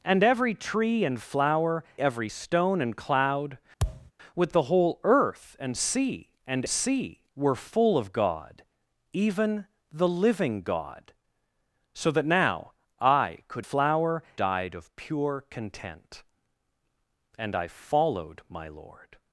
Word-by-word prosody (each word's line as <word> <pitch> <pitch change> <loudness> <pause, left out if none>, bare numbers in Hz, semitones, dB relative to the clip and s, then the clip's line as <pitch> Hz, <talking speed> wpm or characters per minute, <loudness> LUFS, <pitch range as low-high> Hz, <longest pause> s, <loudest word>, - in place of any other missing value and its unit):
And 190 +2 +4
every 245 -1 +5
tree 225 +3 0
and 125 - -2
flower, 155 +6 +1
every 120 -6 -1
stone 175 - 0
and 115 -7 -2
cloud, 135 0 0 0.8
with 175 -1 +1
the 170 -3 +4
whole 175 -1 +3
earth - - +3
and 125 -3 -6
sea 255 0 0
and 130 0 -2
sea, 255 0 0
were 140 -1 +2
full 225 - +2
of 100 -5 -2
God, - - -2 0.5
even 210 +2 0 0.3
the 180 +3 +2
living 175 - +1
God - - -6 0.8
so 165 - +1
that 160 -1 +1
now 165 - +2 0.3
I - - +4
could - - -9
flower 155 +3 +1
died 95 -2 -1
of 85 -2 -15
pure 145 -3 -4
content. 105 -5 -12 1.1
And - - -6
I - - -2
followed 150 - -1
my 80 -2 -12
Lord. 75 0 -20
155 Hz, 125 wpm, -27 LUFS, 130-190 Hz, 1.1 s, every